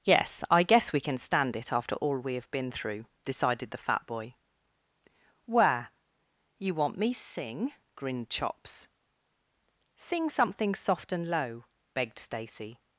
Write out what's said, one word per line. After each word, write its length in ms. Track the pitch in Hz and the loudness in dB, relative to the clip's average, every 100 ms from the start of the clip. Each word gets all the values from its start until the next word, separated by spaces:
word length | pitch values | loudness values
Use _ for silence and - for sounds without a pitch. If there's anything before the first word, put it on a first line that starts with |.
"Yes, 400 | - 175 - - - | 6 4 4 -6 4
I 140 | 170 | 4
guess 280 | 175 226 - | 8 6 6
we 80 | 143 | -2
can 180 | 151 127 | 0 -2
stand 380 | - 156 131 | 2 2 2
it 160 | 110 - | -2 -2
after 240 | 120 - | -2 -2
all 220 | - 147 135 | -2 0 -2
we 180 | 131 | -2
have 140 | 127 - | -6 -4
been 220 | 135 127 | -4 -4
through," 340 | 117 110 107 117 _ | -4 -6 -6 -10 _
decided 480 | - 131 135 120 123 | -6 0 2 0 -4
the 60 | - | -6
fat 300 | - 113 - | -2 -2 -2
boy. 280 | 113 113 - _ _ _ _ _ _ _ _ _ _ | -8 -8 -16 _ _ _ _ _ _ _ _ _ _
"Where' 440 | - 233 180 123 - _ _ _ _ _ _ _ | 0 4 6 4 -4 _ _ _ _ _ _ _
you 160 | 190 | -4
want 240 | 160 147 - | 0 0 2
me 160 | 226 | -2
sing?" 600 | 247 - - 123 127 262 - _ | -2 -8 -8 -8 -4 -6 -6 _
grinned 360 | - 135 127 113 | -8 -4 -4 -4
Chops. 580 | - 127 - - - - _ _ _ _ _ _ _ _ _ _ - | -4 -4 -6 -10 -12 -12 _ _ _ _ _ _ _ _ _ _ -16
"Sing 340 | - 339 320 | -4 -2 0
something 440 | - 226 - 208 | 2 0 2 -2
soft 380 | 196 - 185 - | 0 0 -2 -2
and 160 | 175 170 | -4 -2
low," 360 | 165 127 117 - _ _ | -2 -2 -8 -14 _ _
begged 240 | - 120 - | -4 -4 -4
Stacy. 600 | - 113 113 - 107 120 _ | -6 -6 -8 -10 -12 -12 _